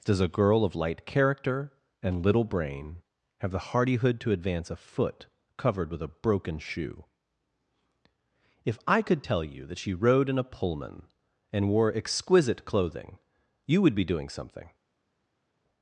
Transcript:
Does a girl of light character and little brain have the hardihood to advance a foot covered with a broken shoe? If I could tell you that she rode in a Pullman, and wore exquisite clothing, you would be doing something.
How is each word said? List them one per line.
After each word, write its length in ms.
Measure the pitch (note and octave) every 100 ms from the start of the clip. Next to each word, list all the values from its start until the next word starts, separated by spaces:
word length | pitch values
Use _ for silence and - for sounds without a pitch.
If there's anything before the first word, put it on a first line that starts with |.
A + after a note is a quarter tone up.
Does 160 | - F#2+
a 80 | F2+
girl 380 | G#2+ G2+ A2
of 100 | G2+
light 300 | E2 E2 E2
character 640 | - C#3+ C3+ C#3 C#3 C3 C#3+ _ _ _
and 240 | F#2 F2+
little 200 | F2+ A#2
brain 520 | A2 G2 D2+ C#2 D2+ E2+ _ _ _ _
have 120 | G2
the 200 | F#2+ -
hardihood 480 | B2 B2+ B2 B2+ A#2
to 100 | A#2+
advance 400 | F#2+ F#2 F2 E2
a 40 |
foot 520 | - - - G#2+ - - _ _ -
covered 340 | B2+ G2 D#2+
with 100 | D#2+
a 60 | D#2
broken 500 | - A2+ G2 - D#2+
shoe? 480 | - - C#2+ - - _ _ _ _ _ _ _ _ _ _ _ _ _ _ _
If 140 | - A2 -
I 160 | G#3
could 200 | G#3+ E3
tell 220 | - F2+
you 240 | D#2+ C2 C#2
that 120 | F2+
she 140 | G#2+
rode 360 | F2+ A#2 C3 C3+
in 100 | C3
a 40 |
Pullman, 600 | B2 - F#2 D2+ A#1 G1+ - _ _ _ _
and 180 | G#2 G2+
wore 220 | G#2 A2
exquisite 720 | A2 - - - F3+ B2+ F#2+
clothing, 520 | - G#2+ F2 D#2 - F#2 _ _ _ _
you 160 | - F3
would 140 | F3+
be 100 | G2+
doing 240 | F2 E2+ C#2
something. 400 | - C2+ - E2+ _ _ _ _ _ _ _ _ _ _ _